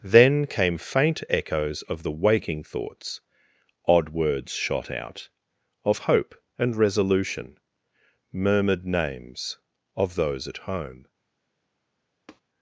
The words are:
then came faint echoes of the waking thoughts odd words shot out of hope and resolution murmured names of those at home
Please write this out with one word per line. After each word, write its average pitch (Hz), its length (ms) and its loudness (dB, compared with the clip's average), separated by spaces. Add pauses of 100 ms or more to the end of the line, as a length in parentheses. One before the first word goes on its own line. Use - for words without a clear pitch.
then 131 440 8
came 87 320 0
faint 156 500 0
echoes 76 540 -2
of 82 180 -6
the 82 100 -2
waking 85 520 0
thoughts - 580 -10 (680)
odd 85 220 4
words 76 420 -2
shot - 380 -4
out 58 400 -10 (540)
of - 240 0
hope - 300 0 (220)
and 123 180 -2
resolution 98 800 0 (760)
murmured 98 540 0
names 69 720 -6 (380)
of 92 200 -2
those 73 320 -4
at 69 100 -12
home 69 520 -10 (1500)